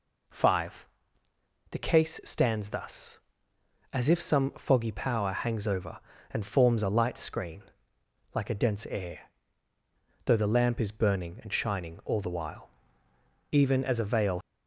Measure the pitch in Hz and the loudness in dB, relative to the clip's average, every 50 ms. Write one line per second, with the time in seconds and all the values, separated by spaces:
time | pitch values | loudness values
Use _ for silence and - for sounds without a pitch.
0 | _ _ _ _ _ _ - - - 113 92 87 85 87 - - - _ _ _ | _ _ _ _ _ _ -4 2 4 4 4 4 -2 -4 -10 -16 -20 _ _ _
1 | _ _ _ _ _ _ _ _ _ _ _ _ _ _ - - - - - 160 | _ _ _ _ _ _ _ _ _ _ _ _ _ _ -10 -6 -2 4 4 4
2 | 160 - - - - - - - 143 117 110 110 101 101 - 95 - - - - | 4 2 -4 -8 -8 -8 0 0 2 2 2 -2 -4 -6 -6 -8 -8 -10 -12 -12
3 | - - - - _ _ _ _ _ _ _ _ _ _ _ _ _ _ - 127 | -12 -14 -16 -18 _ _ _ _ _ _ _ _ _ _ _ _ _ _ -4 0
4 | 120 139 175 170 - - 156 139 135 135 - - - - 139 120 113 113 104 - | 2 2 2 2 2 2 2 2 2 0 -4 -8 2 2 2 4 4 -2 -4 -4
5 | - 135 120 113 101 98 95 - - 117 113 107 101 110 98 92 85 85 - - | -4 -2 -2 0 -2 -2 -4 -2 -2 -2 -2 -2 0 0 -2 -2 -4 -8 -12 -12
6 | _ - - - - _ - 117 101 - - 139 127 123 120 110 104 98 101 113 | _ -20 -20 -20 -18 _ -6 -6 -6 0 4 6 6 6 6 4 2 2 2 2
7 | 117 123 - - - - - 120 92 85 80 98 - - _ _ _ _ _ _ | 0 0 -2 -4 -6 -4 -4 -6 -6 -6 -10 -14 -18 -20 _ _ _ _ _ _
8 | _ _ _ _ _ _ - 120 101 - 107 101 131 113 104 101 - - - 101 | _ _ _ _ _ _ -6 -6 -4 -4 -2 0 2 0 2 0 -4 -6 -6 -6
9 | 92 87 82 - - _ _ _ _ _ _ _ _ _ _ _ _ _ _ _ | -6 -8 -10 -12 -16 _ _ _ _ _ _ _ _ _ _ _ _ _ _ _
10 | _ _ _ _ _ - 120 104 107 104 110 123 123 123 120 - 113 101 - - | _ _ _ _ _ 0 2 2 2 2 2 4 2 2 2 0 -2 -4 0 0
11 | 113 104 98 92 87 85 85 104 - 104 - - - 117 101 95 87 82 82 - | 2 2 2 0 -2 -8 -10 -12 -8 -6 -4 -2 -2 -2 -2 -4 -4 -8 -12 -10
12 | _ - 120 107 98 95 85 85 80 76 - 113 - - _ _ _ _ _ _ | _ -2 -2 -2 -2 -2 -4 -2 -4 -4 -8 -10 -16 -20 _ _ _ _ _ _
13 | _ _ _ _ _ _ _ _ _ _ - 143 139 127 135 131 135 - 123 110 | _ _ _ _ _ _ _ _ _ _ 2 2 4 4 2 0 2 0 0 0
14 | 107 101 120 113 107 98 90 90 - _ _ _ _ | 0 0 2 2 2 2 0 -2 -6 _ _ _ _